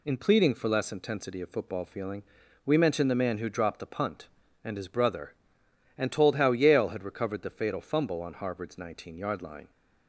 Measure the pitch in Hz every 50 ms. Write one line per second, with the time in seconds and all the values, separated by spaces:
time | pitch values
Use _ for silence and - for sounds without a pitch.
0 | _ 151 135 123 - - 214 220 190 143 117 - - 113 107 107 - - 110 92
1 | - - 110 101 - 98 92 92 90 - - 113 101 _ 95 90 87 - - 101
2 | 95 95 98 101 98 _ _ _ _ _ _ _ _ 135 147 160 170 160 143 -
3 | 143 131 127 123 127 123 113 104 117 113 101 - 110 104 - - 104 - - -
4 | 143 98 78 - - _ _ _ _ _ _ _ _ 113 107 101 95 92 - 120
5 | 123 120 92 82 73 - _ _ _ _ _ _ _ _ _ _ _ _ _ -
6 | 135 120 - 151 151 147 127 143 143 131 123 117 139 151 151 131 107 87 98 104
7 | 95 98 - - 120 107 104 98 - 92 - - 113 107 95 87 - - - 156
8 | 151 95 90 85 85 87 - - 104 92 87 - 90 80 - - 90 85 82 -
9 | - 85 80 82 98 104 104 90 87 78 76 73 - _ _ _ _ _ _ _
10 | _